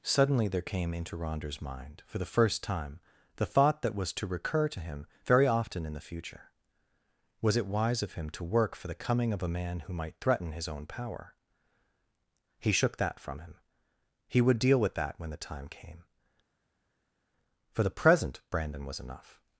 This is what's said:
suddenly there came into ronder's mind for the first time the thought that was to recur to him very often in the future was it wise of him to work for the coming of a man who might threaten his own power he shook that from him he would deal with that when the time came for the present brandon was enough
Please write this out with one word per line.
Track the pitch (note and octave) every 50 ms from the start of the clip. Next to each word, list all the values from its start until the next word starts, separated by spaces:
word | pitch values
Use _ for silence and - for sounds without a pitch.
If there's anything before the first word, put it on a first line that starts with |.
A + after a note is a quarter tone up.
| _
suddenly | - - C#3 C#3 C#3 C#3+ B2 A2
there | G2+ F#2 F2+ -
came | - - F#2 F2 E2+ E2+
into | E2+ E2+ - -
ronder's | E2 E2+ D#2+ D#2+ D#2 D2+ D2 D2 -
mind | - C#2 C2 C2 C2 C2+ D2+ - -
for | _ -
the | F#2+ F2+
first | - - - A#2 G#2 - - -
time | - G2 E2 D2+ C#2+ D2 - _ _ _ _ _ _ _
the | - G#2+
thought | - - C#3 C#3 D3+ D3 -
that | - A2+ G#2+
was | G2+ F#2+ - -
to | - -
recur | F2+ F2+ E2+ - - - D#3 D3+ D3
to | - -
him | D#2+ E2+ D2+ C#2+ D2 _ _ _ _
very | - B2+ B2+ C#3
often | C3 A#2 A2+ A#2 - - F2+ D#2+
in | D#2
the | D2+ D2
future | - - E2+ E2 - - - - - _ _ _ _ _ _ _ _ _ _ _ _ _ _ _ _ _ _ _
was | - A2 G2+
it | A#2 G2
wise | F#2+ G2 G#2+ A2 A#2 B2 -
of | G#2 F2+ -
him | - D#2+ D2+
to | - - F2
work | E2+ G2+ A#2 A2+ G2+ -
for | - -
the | - E2
coming | _ - - A#2+ B2 A#2+ A#2
of | G#2 F2+
a | F2+ E2+
man | E2+ F2 F2+ F2 F2 E2+
who | - -
might | F#2 E2+ D#2+ D#2 - _
threaten | - B2+ B2+ - E2+ E2
his | D2+ E2 D#2 D#2+
own | D2+ D2 D2
power | - - - A#2+ A#2 F2+ - - - _ _ _ _ _ _ _ _ _ _ _ _ _ _ _ _ _ _ _ _ _ _ _ _ _ _
he | - A2+
shook | F#2+ - - A#2+ -
that | - G2+ E2+ - -
from | - C#2+ C#2 D2
him | E2+ E2+ D#2+ _ _ _ _ _ _ _ _ _ _ _ _ _ _
he | _ - B2+
would | A#2+ B2+ B2+ A2
deal | B2+ C3 C3+ B2+
with | A2 F#2 _
that | - D2+ C#2+ - -
when | E2+ D#2+
the | D2+
time | - - - D#2 C#2+ C#2+ C#2+
came | - - - D#2+ E2 E2 E2 _ _ _ _ _ _ _ _ _ _ _ _ _ _ _ _ _ _ _ _ _ _ _ _ _ _ _ _ _ _ _ _ _
for | _ -
the | G#2 F#2
present | - - - D#3+ F3 D#3+ - C#2 - - _ _
brandon | - E2 D#2 D2+ D2 C#2+ C#2
was | C#2 C2+ -
enough | B1 B1+ C2 - - - - _ _ _ _